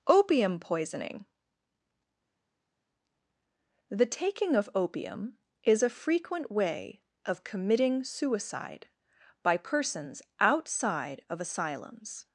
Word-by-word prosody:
Opium 260 - +6
Poisoning. 210 - -5 2.6
The 245 - +4
taking 390 - 0
of 205 0 +2
opium 210 +5 -3 0.3
is 220 0 +6
a 245 - +6
frequent 335 +5 -2
way 205 -1 -2 0.2
of 185 -3 -3
committing 245 +7 +2
suicide 255 -6 -4 0.6
by 175 -1 +5
persons 290 +9 -3 0.2
outside 220 - +2
of 170 +1 -6
asylums. 190 - -6
225 Hz, 85 wpm, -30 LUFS, 185-285 Hz, 2.6 s, Opium